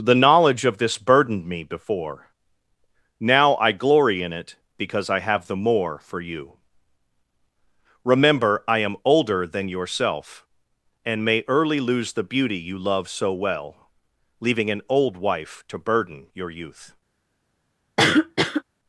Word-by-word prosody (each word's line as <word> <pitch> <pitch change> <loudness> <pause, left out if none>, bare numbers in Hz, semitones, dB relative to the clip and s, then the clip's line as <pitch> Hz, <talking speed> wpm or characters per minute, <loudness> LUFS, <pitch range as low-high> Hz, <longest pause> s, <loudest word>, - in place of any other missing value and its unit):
"The 125 +3 +5
knowledge 135 -1 +6
of 125 - 0
this 115 -1 -1
burdened 115 - +3
me 85 -1 -8
before; 75 - -8 0.9
now 140 +5 +5
I 110 0 +3
glory 125 -4 +2
in 85 -1 -7
it 85 0 -12 0.2
because - - -5
I - - +1
have - - -2
the - - -7
more 115 +4 -1
for - - -11
you." 85 -1 -12 1.5
"Remember, 130 -4 +3
I 115 -1 +2
am 100 -2 -3
older 145 - +3
than 95 +2 -6
yourself, 90 -1 -5 0.6
and 110 -1 -3
may 110 0 +2
early 155 +2 +1
lose 125 -4 -3
the - - -4
beauty 130 -5 -2
you 90 +3 -10
love 95 -1 -3
so - - -3
well, 90 - -7 0.5
leaving 115 -2 -1
an 105 0 -5
old 130 -7 +1
wife - - -5
to - - -11
burden 95 -11 -4
your 90 -1 -10
youth." 80 -3 -16
110 Hz, 135 wpm, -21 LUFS, 90-130 Hz, 1.5 s, knowledge